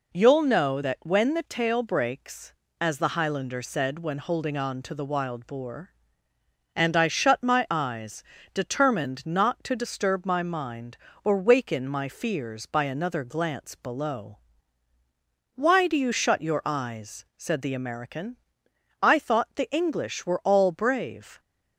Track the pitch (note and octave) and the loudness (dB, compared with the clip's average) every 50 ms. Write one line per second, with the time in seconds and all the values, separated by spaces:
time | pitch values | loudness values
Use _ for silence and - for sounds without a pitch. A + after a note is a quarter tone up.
0 | _ _ - F3 G#3 B3 C#4+ D#4+ D#4 C4+ A#3 F3+ D3 C#3 C3+ C#3 C#3 C3+ B2+ _ | _ _ 0 6 8 8 8 8 6 4 4 4 2 2 0 -2 -2 -4 -4 _
1 | - D#3+ F#3 G3+ A3+ C4 D#4 E4 D4+ _ - - A#3+ A3+ A3+ A#3+ A#3+ A3 F#3 D3+ | -2 2 4 4 4 4 2 -2 -4 _ -6 -2 -2 0 0 -2 -2 0 0 0
2 | A#2+ A#2+ C3 - _ - - - - - _ _ _ _ _ _ E3+ E3 D3 C#3 | 0 0 -4 -8 _ -18 -18 -18 -18 -20 _ _ _ _ _ _ -2 -2 0 0
3 | E3 D3 - E3+ D#3+ D3+ D3 C#3 C3 B2+ B2+ B2+ B2 - - D3+ C3+ C3 C#3+ E3+ | -2 0 0 0 0 0 0 -4 -4 -6 -6 -8 -8 -6 -2 -2 -2 -2 -2 -4
4 | E3+ D#3+ C#3 C3 - - E3+ E3 D3+ D#3 D3 C#3+ C3+ C3+ B2+ B2+ B2+ - D#3+ C#3+ | -6 -4 -4 -4 -4 -2 -2 -2 -2 -2 -2 -2 -2 -4 -4 -6 -8 -10 -8 -8
5 | C#3+ C#3 D3 C#3+ C3+ B2+ B2 A#2+ A#2+ - C#3+ C3+ C3 A#2+ A#2+ C#3 F#3 _ _ _ | -6 -2 -2 -2 -2 -2 -6 -10 -10 -10 -10 -8 -8 -8 -10 -10 -14 _ _ _
6 | _ _ _ _ _ _ _ _ _ _ _ _ _ _ _ - E3 E3 D#3+ E3+ | _ _ _ _ _ _ _ _ _ _ _ _ _ _ _ 0 0 2 4 2
7 | E3 D#3 - - - C4+ C4+ - - B3 B3 B3+ - _ E3+ D#3 C#3+ B2+ A#2 A2+ | 2 2 0 2 4 4 4 4 2 2 2 2 2 _ -2 -2 -2 -2 -4 -8
8 | A2 G#2+ - - _ - - - - _ _ G3 F3+ _ - - C#4 C4 A#3 E3+ | -10 -12 -14 -16 _ -20 -20 -20 -20 _ _ -4 -4 _ 2 2 4 4 4 0
9 | C#3+ C3 C3 - - D#3+ E3 F#3 G3+ A#3 - _ _ - C4 A3 A#3+ - - - | -2 -4 -6 -8 -6 -2 0 2 2 2 0 _ _ -6 -4 -4 -4 -8 -4 -2
10 | G#3+ F#3+ F#3+ F#3+ F3+ F#3+ F3+ F3 F3 F3 F3+ D#3 C#3 A#2+ A#2 A#2 A#2 A#2+ A#2 _ | 0 0 0 0 -2 -2 -2 -2 -2 -4 -4 -6 -6 -6 -8 -10 -12 -14 -16 _
11 | - - - - _ G#3+ G3+ G3 F3+ A3 B3 C4+ - - E3 C3 B2+ C3+ C#3+ C#3 | -20 -20 -20 -4 _ 2 2 2 6 6 6 6 6 0 -4 -2 -2 -4 -4 -4
12 | C#3 C3 - - - A#3 G#3 D#3 A#2+ A2+ A2 A2 - _ - D3+ C#3+ C#3 C3 C#3+ | -4 -6 -6 -6 -4 -2 -2 -2 -4 -6 -10 -12 -12 _ -2 -2 -2 0 -2 -4
13 | E3+ F3+ F3 D#3 B2+ A#2+ C3 D#3 E3+ E3 C#3+ A#2 _ - - _ - C3 A#2+ B2+ | -4 -2 -4 -4 -6 -6 -4 -4 -4 -4 -4 -8 _ -14 -20 _ -10 -10 -6 -6
14 | D3 D3+ C#3 A2+ G2+ G#2 G#2 _ _ _ _ _ _ _ _ _ _ _ _ _ | -6 -6 -6 -8 -10 -14 -18 _ _ _ _ _ _ _ _ _ _ _ _ _
15 | _ _ _ _ _ _ _ _ _ _ _ - C4+ D#4+ F#4 F#4+ F4+ E4+ D#4+ D4 | _ _ _ _ _ _ _ _ _ _ _ 2 4 6 6 6 4 2 2 0
16 | C4 B3 A3+ - - - A3 - - D#3+ D#3 - - D3 D3+ C#3 B2+ A#2+ A#2 A2 | 0 0 0 0 2 2 2 2 0 -2 -2 0 0 -2 -2 -2 -4 -4 -8 -10
17 | G#2+ - - - - _ _ _ - - E3 C#3 C#3 C#3+ C3+ B2+ B2+ B2 A#2+ A#2+ | -12 -14 -18 -18 -20 _ _ _ -4 -2 -2 -2 -2 -4 -4 -4 -4 -6 -8 -8
18 | A#2+ - - D3+ F#3 A#3 B3 _ _ _ _ _ _ _ _ _ _ _ _ _ | -10 -10 -10 -10 -10 -10 -12 _ _ _ _ _ _ _ _ _ _ _ _ _
19 | - A3 D4+ D4+ - - A#3 A3 - _ _ - C4+ - - D#4+ F4+ E4+ B3+ F3 | 4 4 4 4 4 2 0 0 0 _ _ -6 -4 -2 0 0 0 0 0 -2
20 | A#2 A2 - - - F3 F3+ - _ F#3+ G3+ G3 F#3+ F#3 E3 - G#3 A#3+ C4+ B3 | -4 -4 -6 -8 -4 -2 -4 0 _ 4 4 6 6 4 2 0 0 0 0 0
21 | F3 A#2+ G#2 G#2 G#2+ - - - _ _ _ _ _ _ _ | -4 -8 -10 -14 -18 -20 -20 -20 _ _ _ _ _ _ _